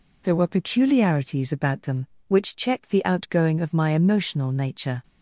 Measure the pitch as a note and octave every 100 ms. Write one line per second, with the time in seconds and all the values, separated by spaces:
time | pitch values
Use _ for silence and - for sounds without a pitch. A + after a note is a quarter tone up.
0 | _ _ - E3+ F3 F#3+ - B3 C4+ C4+
1 | G3 D3+ C3+ C#3 C3 C#3+ C#3+ C3+ - C3
2 | C3 - _ G3 - - - B3+ _ G3
3 | - F3+ - E3+ D#3+ D#3+ E3 D#3+ D#3 D#3
4 | F3+ G#3+ - D3 C3 C3+ C3+ - C3+ B2
5 | _ _